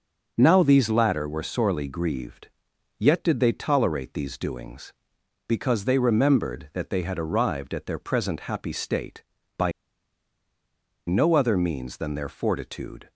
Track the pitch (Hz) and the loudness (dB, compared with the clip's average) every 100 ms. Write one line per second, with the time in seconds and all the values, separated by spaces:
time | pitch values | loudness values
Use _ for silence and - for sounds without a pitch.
0 | _ _ _ - 139 190 143 139 113 110 | _ _ _ 4 6 6 6 4 4 2
1 | 110 78 73 78 78 - 107 80 71 76 | 2 0 -2 -4 -4 0 0 0 -4 -2
2 | 85 65 58 - - _ _ _ _ _ | -2 -2 -8 -14 -20 _ _ _ _ _
3 | 113 175 175 131 120 - - 143 107 76 | 2 2 0 2 0 0 -2 0 0 -2
4 | 65 - 69 - 80 64 58 64 - _ | -6 -6 -6 -6 -6 -6 -12 -14 -18 _
5 | _ _ _ _ - 117 135 117 101 131 | _ _ _ _ -6 -2 0 0 0 2
6 | 123 110 139 131 71 64 - 92 - 95 | 2 4 4 2 2 -8 -8 -8 -4 -4
7 | 87 90 80 104 120 73 69 80 - 80 | -2 -4 -2 0 0 -2 -6 -8 -6 -8
8 | - 123 98 82 - 107 - 80 - 95 | -2 -2 -2 -6 -6 -6 -6 -8 -4 -4
9 | 55 - _ _ _ - 90 - _ _ | -4 -14 _ _ _ -4 -4 -4 _ _
10 | _ _ _ _ _ _ _ _ _ _ | _ _ _ _ _ _ _ _ _ _
11 | - 95 165 160 120 95 87 69 64 - | -2 0 4 2 2 2 0 -2 -8 -6
12 | 76 73 69 - 113 76 65 - 58 58 | -4 -4 -6 -4 -2 -2 -4 -8 -10 -10
13 | - | -18